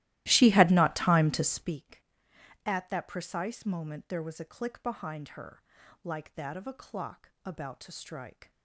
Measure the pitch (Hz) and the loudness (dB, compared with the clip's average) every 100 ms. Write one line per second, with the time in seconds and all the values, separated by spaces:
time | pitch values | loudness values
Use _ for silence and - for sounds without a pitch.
0 | _ _ - - 240 196 175 180 156 - | _ _ 0 6 8 8 8 8 4 2
1 | - 170 156 147 156 - - 151 _ - | 4 6 4 0 -4 -6 -8 -10 _ -20
2 | _ _ _ _ - _ - 185 - 185 | _ _ _ _ -20 _ -6 -6 -4 -8
3 | - 185 - 175 190 240 208 175 156 151 | -6 -10 -8 -6 -6 -6 -6 -6 -8 -12
4 | _ 175 160 156 160 - 240 - 240 226 | _ -8 -8 -12 -16 -8 -10 -6 -10 -8
5 | 160 156 143 - - - _ _ - _ | -10 -10 -12 -14 -16 -18 _ _ -20 _
6 | 175 156 - - 143 170 196 - - 202 | -10 -10 -10 -12 -10 -10 -12 -16 -14 -10
7 | 127 - _ _ 147 143 139 - - - | -10 -12 _ _ -14 -10 -12 -12 -18 -18
8 | - 143 120 _ - _ | -14 -14 -16 _ -20 _